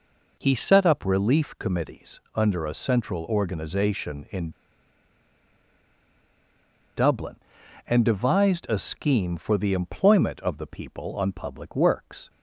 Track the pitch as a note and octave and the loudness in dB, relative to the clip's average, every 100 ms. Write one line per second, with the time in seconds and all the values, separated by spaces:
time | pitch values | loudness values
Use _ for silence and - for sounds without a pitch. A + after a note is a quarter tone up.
0 | _ _ _ _ C#3+ B2+ - G3 F#3 D3 | _ _ _ _ 0 0 4 4 6 2
1 | F#2+ F#2+ G2+ D3+ D3+ - G#2 F2 D#2 C2+ | 2 2 4 2 0 -6 -2 -2 -4 -10
2 | - - _ - G#2+ F2+ D#2 D2+ - B2 | -18 -18 _ 0 0 0 -4 -4 0 0
3 | - F2 D#2+ G#2+ F#2+ E2+ D#2+ F#2 G#2 G2+ | 0 -6 -2 -2 -2 -4 -4 0 0 -2
4 | - C#2+ C#2+ F#2+ E2 - _ _ _ _ | -8 -10 -8 -6 -6 -10 _ _ _ _
5 | _ _ _ _ _ _ _ _ _ _ | _ _ _ _ _ _ _ _ _ _
6 | _ _ _ _ _ _ _ _ _ - | _ _ _ _ _ _ _ _ _ 0
7 | C3 B2+ D#2 - _ - - - - A#2+ | 0 0 -8 -12 _ -20 -20 -20 0 2
8 | A#2 G2 B2 F3 G3+ F3 - G#2 - - | 4 2 2 2 2 0 -2 -4 -4 -4
9 | D3 B2 F2+ E2+ - G#2 G2+ F#2 F2+ - | 0 2 0 -4 0 0 2 0 -2 2
10 | G3 G#3 G2 C#2+ F#2 C#2+ D2+ - E2 - | 4 4 2 -2 -6 -4 -10 -10 -10 -8
11 | E2+ - G2 - - - D#2 C3 E3 - | -8 -2 -2 -2 -10 -10 -10 0 0 0
12 | _ - - _ | _ -18 -18 _